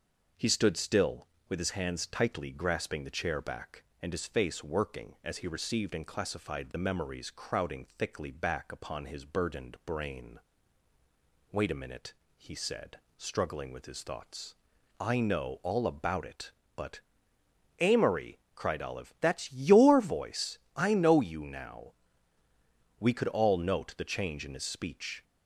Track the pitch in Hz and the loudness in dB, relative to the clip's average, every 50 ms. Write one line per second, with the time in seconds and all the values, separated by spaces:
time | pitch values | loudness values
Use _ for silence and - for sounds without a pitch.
0 | _ _ _ _ _ _ _ _ - 113 - - - 107 87 - - - - 101 | _ _ _ _ _ _ _ _ 0 0 2 4 4 4 4 2 -2 4 6 6
1 | 90 71 64 - - _ _ _ _ _ 98 82 - - - 101 92 90 87 85 | 6 4 0 -6 -14 _ _ _ _ _ -4 -2 -2 -4 -2 -2 -2 -2 -2 -4
2 | - - - - 117 120 - - 71 69 67 69 87 90 85 82 - - 82 76 | -6 -8 0 0 0 0 0 -6 -8 -8 -8 -2 0 0 0 0 -2 -4 -6 -6
3 | 69 67 - - - 87 78 71 - - 64 57 - _ - - _ _ _ _ | -6 -6 -8 -4 -2 -2 -2 -2 -4 -6 -8 -8 -12 _ -20 -20 _ _ _ _
4 | - 87 85 - - - - 120 104 82 - - - 76 73 98 107 - - - | -6 -6 -6 -6 -8 -2 0 0 0 0 -2 -8 -10 -2 0 0 0 0 -4 -12
5 | 57 - - _ - - - - - - 160 - - - 120 113 104 92 - 80 | -12 -12 -18 _ -8 -8 -8 -6 -6 -6 -6 -6 -4 -2 -2 -2 -2 -4 -6 -8
6 | 78 - - 104 101 - - - - - 73 71 71 65 - 85 90 95 95 90 | -8 -6 -6 -6 -6 -6 -8 -10 -8 -8 -8 -8 -6 -6 -6 -4 -2 -2 -2 -2
7 | 78 67 67 64 62 - _ - - - - 101 90 85 71 65 65 _ - - | -4 -6 -8 -10 -12 -14 _ -14 -8 -2 -2 -2 0 -2 -4 -10 -12 _ -6 -6
8 | 113 - - - 76 71 65 76 - 87 80 67 - - - - - - 80 73 | -6 -6 -4 -10 -10 -10 -8 -4 -2 -2 -2 -2 -6 -12 -14 -14 -10 -8 -8 -8
9 | 71 67 76 71 69 73 - 95 90 82 73 67 64 62 - - _ - 82 76 | -8 -8 -12 -12 -12 -4 -2 0 0 0 -4 -8 -12 -12 -16 -14 _ -6 -4 -4
10 | 76 71 67 64 60 58 58 - _ _ _ _ _ _ _ _ _ _ _ _ | -4 -6 -8 -10 -14 -16 -20 -20 _ _ _ _ _ _ _ _ _ _ _ _
11 | _ _ _ _ _ _ _ _ _ _ - 101 107 87 78 69 65 62 64 - | _ _ _ _ _ _ _ _ _ _ 0 0 0 0 0 -4 -6 -10 -12 -12
12 | _ - - _ _ _ _ _ - - 80 - - - - - - - - - | _ -16 -18 _ _ _ _ _ -16 -14 -10 -8 -6 -8 -8 -8 -10 -14 -18 -20
13 | _ _ _ _ - - - 110 92 80 78 73 69 64 64 65 - - 69 - | _ _ _ _ -12 -4 -2 -2 -2 0 -2 -8 -8 -8 -10 -14 -14 -12 -14 -12
14 | - - 69 55 - _ - - - - - _ _ _ _ _ _ _ _ _ | -10 -10 -10 -10 -12 _ -16 -14 -14 -14 -18 _ _ _ _ _ _ _ _ _
15 | 92 110 123 123 113 104 95 76 67 64 65 - - 87 98 120 120 90 76 76 | -2 0 0 2 2 2 2 0 0 -4 -8 -4 -4 -2 0 0 0 0 -2 -2
16 | - 85 92 87 71 - - - - - _ _ _ _ _ - 73 - - - | -2 -2 -2 -2 -4 -8 -12 -14 -16 -16 _ _ _ _ _ -10 -8 -8 -10 -16
17 | _ _ _ _ _ _ _ _ _ _ _ _ _ _ _ _ 170 190 233 240 | _ _ _ _ _ _ _ _ _ _ _ _ _ _ _ _ 4 6 6 6
18 | 185 117 90 76 62 58 - _ _ _ _ - - 95 78 73 71 64 64 64 | 6 4 4 2 -4 -8 -16 _ _ _ _ -4 -2 -2 -2 -2 -4 -6 -6 -8
19 | 62 - _ _ - 165 180 - - - 135 127 135 156 196 220 262 285 285 269 | -10 -14 _ _ 2 2 2 0 -6 -10 -8 -4 6 10 10 12 12 12 10 8
20 | 220 156 - 147 - 117 - - - - - - _ _ _ 131 170 202 220 196 | 4 2 -4 -4 -4 -6 -6 -6 -6 -6 -8 -14 _ _ _ -2 0 2 4 6
21 | 165 160 165 151 113 85 80 80 73 71 69 67 127 - - 58 58 - _ _ | 8 8 8 8 6 2 -4 -8 -8 -8 -10 -10 -10 -12 -14 -14 -16 -18 _ _
22 | _ _ _ _ _ _ _ _ _ _ _ _ _ _ _ _ _ _ _ _ | _ _ _ _ _ _ _ _ _ _ _ _ _ _ _ _ _ _ _ _
23 | 101 120 120 - - - - 104 113 104 98 87 85 90 95 80 67 - - - | 2 2 2 4 -2 -2 2 4 6 6 6 4 4 2 0 0 -2 -6 -10 -10
24 | 82 - - - 101 85 76 71 71 73 67 65 - - - - - 85 - _ | -8 -6 -4 -4 -2 -4 -4 -6 -10 -10 -8 -8 -8 -8 -6 -6 -6 -8 -6 _
25 | - - - - _ _ _ _ _ | -10 -10 -10 -12 _ _ _ _ _